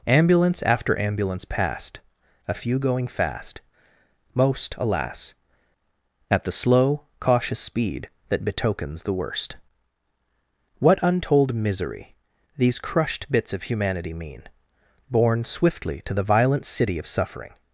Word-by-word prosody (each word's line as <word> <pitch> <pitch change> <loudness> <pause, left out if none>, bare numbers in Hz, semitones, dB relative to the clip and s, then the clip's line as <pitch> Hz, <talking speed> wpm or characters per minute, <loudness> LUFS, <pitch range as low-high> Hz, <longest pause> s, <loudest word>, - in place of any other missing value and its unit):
Ambulance 175 +7 +5
after 115 +2 +2
ambulance 105 -2 -2
passed, - - -3 0.5
a - - -1
few 125 +2 -2
going 125 -2 0
fast, - - -4 0.7
most, 130 +1 +1
alas! - - -3 1.0
at - - +2
the - - -4
slow, 130 +4 +3 0.2
cautious 125 -2 +2
speed 115 -4 -3 0.2
that - - -1
betokens 80 +4 -3
the 100 - -2
worst. 90 -1 -3 1.2
What 190 - +6
untold 150 -7 +3
misery 105 -5 -4 0.4
these 125 -1 +3
crushed 160 -2 -2
bits 115 -5 +1
of 95 - -5
humanity 95 -7 -3
mean, 80 -4 -12 0.7
borne 115 -1 +3
swiftly 170 +7 0
to - - -5
the 100 0 0
violent 120 +7 +3
city 100 -8 +3
of 75 - -8
suffering! - - -2
120 Hz, 120 wpm, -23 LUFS, 100-135 Hz, 1.2 s, What